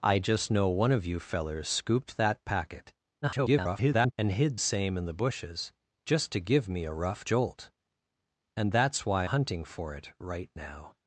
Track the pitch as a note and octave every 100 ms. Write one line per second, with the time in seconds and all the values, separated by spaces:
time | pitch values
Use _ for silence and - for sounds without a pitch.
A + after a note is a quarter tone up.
0 | G#2 G2+ F#2 A2 - G#2 G2 F#2 A#2 C3
1 | F2 F2 - F2+ D#2 D#2 D2+ - - A#2+
2 | - - G#2+ G#2+ - G2 - - - _
3 | _ _ C#3+ - B2 C#3 F2+ G2+ C3 A#2+
4 | B2+ - G#2 G2 D3+ A2 - G#2 G2 F#2
5 | F2 E2 B2+ - E2+ E2+ - _ _ _
6 | - D3+ - G#2 F2 C#3 G2 F2+ D#2 D#2+
7 | F2+ - - A#2 A#2+ - - _ _ _
8 | _ _ _ _ _ - G#2 A2+ C3+ -
9 | A2 F#2+ F2+ C#3 C3+ F2 D#2+ - D#2 C#2+
10 | - _ F2+ F2 F#2 E2+ D2 D2 D#2 _